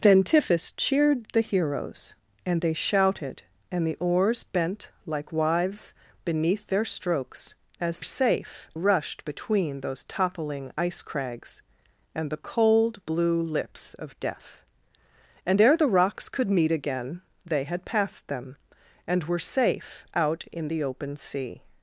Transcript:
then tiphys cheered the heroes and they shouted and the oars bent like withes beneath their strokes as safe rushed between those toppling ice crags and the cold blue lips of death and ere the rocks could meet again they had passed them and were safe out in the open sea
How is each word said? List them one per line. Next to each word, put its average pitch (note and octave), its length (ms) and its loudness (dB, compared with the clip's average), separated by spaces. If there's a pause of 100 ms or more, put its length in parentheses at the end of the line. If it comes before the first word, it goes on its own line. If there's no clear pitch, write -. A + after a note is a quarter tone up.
then G3 220 8
tiphys - 540 2
cheered C#4+ 540 2
the A3+ 100 2
heroes - 720 -2 (280)
and F3 180 0
they D#3+ 120 0
shouted F#3+ 720 0 (280)
and F3 140 0
the D#3+ 120 -2
oars F#3 460 2
bent F3 460 -4 (160)
like D3+ 260 -4
withes E3+ 640 -2 (320)
beneath E3 400 0
their G3+ 200 0
strokes - 680 -4 (260)
as E3+ 220 -2
safe - 720 -2
rushed F3 520 0
between D3+ 580 -2
those C3+ 200 -6
toppling D3+ 760 -4
ice F3 240 -2
crags B2+ 600 -6 (500)
and D#3+ 160 -4
the D3+ 80 -4
cold A3+ 680 2
blue E3+ 360 0
lips - 540 -4
of - 240 -12
death - 460 -8 (840)
and F#3+ 140 4
ere C4+ 160 8
the D4+ 100 4
rocks F#3+ 420 2
could G#3+ 220 -2
meet E3 220 4
again C#3 480 -4 (260)
they C#3+ 160 0
had E3+ 220 -6
passed - 420 -2
them C3 300 -6 (500)
and F3 180 0
were F3 140 -2
safe - 720 -2
out D#3+ 380 0
in D#3+ 160 -6
the D#3 160 -2
open C#3 320 -4
sea C3 480 -8 (200)